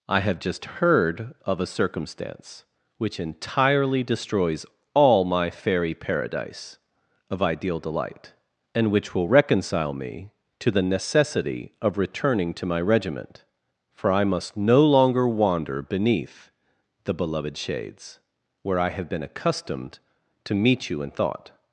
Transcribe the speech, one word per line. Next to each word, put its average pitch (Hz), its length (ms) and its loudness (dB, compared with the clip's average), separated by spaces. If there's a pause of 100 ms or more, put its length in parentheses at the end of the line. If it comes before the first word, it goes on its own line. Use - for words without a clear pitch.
"I 98 120 2
have 95 200 0
just - 260 -6
heard 110 680 0 (120)
of 95 140 -2
a 90 80 -2
circumstance, - 960 -6 (320)
which 110 220 -4
entirely 135 840 0
destroys 95 640 -2 (280)
all 127 300 6
my 90 260 0
fairy 87 440 0
paradise - 840 -6 (520)
of 95 120 -4
ideal 85 380 -2
delight, 78 540 -6 (420)
and 113 160 2
which 101 240 0
will 87 140 2
reconcile 95 680 2
me 67 380 -10 (280)
to 123 120 0
the 95 120 2
necessity 92 1000 -2
of 101 160 0
returning 98 580 -2
to - 100 -8
my 85 160 -2
regiment, 90 640 0 (500)
for - 180 0
I 98 120 4
must 95 340 -2
no 117 280 6
longer 131 420 4
wander 87 540 0
beneath 95 680 -2 (540)
the 101 100 -4
beloved 78 440 -4
shades, - 600 -10 (440)
where 92 160 0
I 90 100 2
have 87 200 -6
been 82 140 -4
accustomed - 760 -6 (460)
to 110 100 -2
meet 120 340 2
you 73 140 -4
in 71 80 -6
thought. - 400 -4 (220)